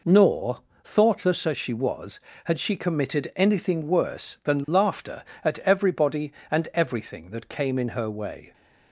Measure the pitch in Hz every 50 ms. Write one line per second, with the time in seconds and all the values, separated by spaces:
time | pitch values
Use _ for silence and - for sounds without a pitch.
0 | _ 160 180 208 202 135 80 78 90 113 127 - _ _ _ _ _ - - -
1 | 214 226 214 - - 180 175 - - 165 139 - - - 117 113 131 117 78 71
2 | 82 104 - - _ - - - _ - 165 147 - - 202 - - 180 165 147
3 | 139 - - 151 127 - _ - 190 208 208 180 - - 175 160 151 151 180 175
4 | 123 71 - - - - - _ _ - 147 143 139 - 165 185 208 196 - -
5 | - - - - - - - - - 160 - - - 190 196 190 202 190 139 -
6 | 151 143 156 151 151 143 _ - - _ 151 160 160 - - 170 165 - - 113
7 | - - - 85 82 92 101 117 - _ - - 143 135 131 131 123 120 - 127
8 | 113 110 107 104 107 92 73 71 - - _ _ _ _ _ _ _ _